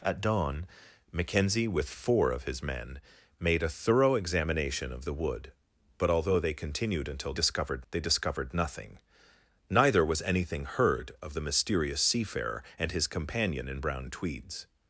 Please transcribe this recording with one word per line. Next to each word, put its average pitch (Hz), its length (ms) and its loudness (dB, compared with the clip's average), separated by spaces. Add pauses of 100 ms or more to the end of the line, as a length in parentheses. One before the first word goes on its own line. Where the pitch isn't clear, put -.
At 92 160 0
dawn 90 460 0 (460)
Mackenzie, 98 560 2
with 78 220 0
four 98 420 2
of 62 140 -4
his - 180 -4
men, 65 360 -6 (400)
made 85 220 4
a 82 80 2
thorough 131 460 4
examination 80 760 0
of 62 100 -10
the 71 100 -4
wood, 69 380 -4 (460)
but 87 120 2
although 85 300 4
they 80 140 0
continued 78 560 -2
until 69 240 -6
discovered 69 580 -2
they 85 100 -2
discovered - 520 -2
nothing, 62 460 -4 (680)
neither 104 360 6
was 78 160 2
anything 85 440 0
heard 71 480 0 (100)
of 76 100 -10
the 76 80 -4
mysterious 73 600 0
seafarer 60 640 -2 (140)
and 82 140 -2
his 85 160 -2
companion 78 600 -2
in 67 120 -6
brown 65 300 -4
tweeds. - 560 -8 (240)